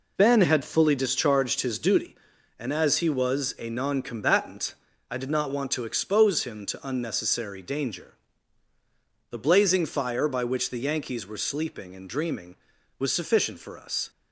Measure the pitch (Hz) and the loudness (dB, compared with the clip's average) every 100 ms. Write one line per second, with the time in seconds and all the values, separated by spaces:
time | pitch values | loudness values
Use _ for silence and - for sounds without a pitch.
0 | _ - 214 240 156 151 - 160 156 139 | _ 4 6 8 6 4 2 4 4 4
1 | 131 - 147 139 127 - 123 107 175 196 | 0 0 4 4 2 -2 -2 0 2 2
2 | - - _ _ _ _ 117 151 156 - | 0 -16 _ _ _ _ -6 0 2 2
3 | 170 135 127 143 135 - 117 117 139 139 | 0 0 0 0 -4 -6 -6 -4 -2 -2
4 | - 117 127 196 - 98 - - _ _ | -4 -2 2 2 0 -8 -10 -10 _ _
5 | _ 127 131 151 147 139 135 - 117 - | _ -8 -2 0 0 -2 -2 -4 -2 -4
6 | - 208 214 165 123 107 101 - 139 127 | 0 4 4 4 -4 -8 -8 -8 -4 -4
7 | 120 - 107 - 107 98 90 147 135 92 | -2 -4 -2 -4 -4 -8 -6 -4 -4 -6
8 | 76 _ _ _ _ _ _ _ _ _ | -14 _ _ _ _ _ _ _ _ _
9 | _ _ _ 117 127 190 196 185 165 147 | _ _ _ -4 4 4 6 2 0 -2
10 | 123 120 147 131 123 127 - 123 135 156 | -2 0 0 0 0 -2 -2 -2 -2 -2
11 | 131 123 101 104 - 147 160 - 92 95 | -4 -6 -6 -8 -6 -4 -4 -6 -12 -12
12 | 92 120 165 120 87 87 _ _ _ _ | -6 -4 -2 -4 -8 -20 _ _ _ _
13 | 135 - 165 220 - 95 - 90 - - | -2 -2 2 2 2 -8 -12 -14 -6 -6
14 | - _ _ | -6 _ _